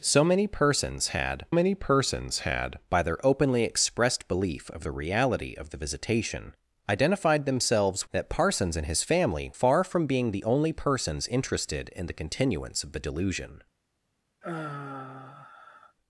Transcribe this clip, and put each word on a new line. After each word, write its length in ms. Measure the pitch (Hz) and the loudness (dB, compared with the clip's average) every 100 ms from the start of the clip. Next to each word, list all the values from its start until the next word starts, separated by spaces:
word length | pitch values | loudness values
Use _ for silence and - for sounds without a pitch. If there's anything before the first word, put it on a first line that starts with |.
So 200 | - 143 | 6 6
many 240 | 160 185 208 | 6 4 2
persons 640 | - 143 135 67 67 - | 2 2 4 -2 -2 -2
had 360 | - 65 65 - | 0 -2 -4 0
many 260 | 165 185 | 2 4
persons 640 | 196 - 135 127 64 65 - | 0 2 2 2 -2 -4 -4
had, 380 | 90 62 64 - _ | -2 -2 -4 -8 _
by 140 | 90 | 0
their 160 | 85 82 135 | 2 2 2
openly 380 | 139 143 123 | 4 2 2
expressed 640 | 110 - - - 123 - - | 0 0 -2 2 0 0 -2
belief 420 | 90 95 67 - | 0 0 -4 -10
of 140 | - | -8
the 80 | - | -6
reality 640 | 69 78 104 131 92 65 | -6 -2 0 2 0 -4
of 160 | - 76 | -12 -12
the 80 | 69 | -8
visitation, 760 | 76 - - 113 - 64 52 - _ _ - | -8 -6 0 0 0 -8 -10 -20 _ _ -4
identified 560 | 101 143 196 165 151 139 | 0 2 2 2 2 2
themselves 600 | 131 - 110 98 98 - | 0 2 4 2 0 -4
that 180 | 92 - | -4 -2
Parsons 460 | - 180 - 90 | 0 0 2 -2
and 100 | 80 | -2
his 160 | 73 78 | -2 -2
family 520 | - 170 156 76 67 | 0 2 2 0 -6
far 320 | - 127 156 | 2 4 4
from 240 | 185 180 147 | 2 0 2
being 240 | 131 120 | 2 2
the 120 | 98 | 0
only 300 | 110 135 160 | 2 2 2
persons 540 | - 151 131 - 73 - | 0 0 0 0 -4 -2
interested 600 | 123 - 92 - 73 - | -2 0 -4 -2 -6 -6
in 180 | - 87 | -8 -8
the 120 | - | -6
continuance 640 | 78 - 135 80 64 - | -8 0 0 0 -4 -8
of 100 | 73 | -6
the 60 | 71 | -6
delusion. 600 | 76 73 95 87 65 - _ _ _ _ _ _ _ _ - 165 151 143 139 135 131 135 131 139 139 - - - - _ | -6 -2 -2 -4 -8 -14 _ _ _ _ _ _ _ _ -10 -8 -8 -10 -12 -12 -14 -16 -18 -20 -20 -20 -20 -20 -20 _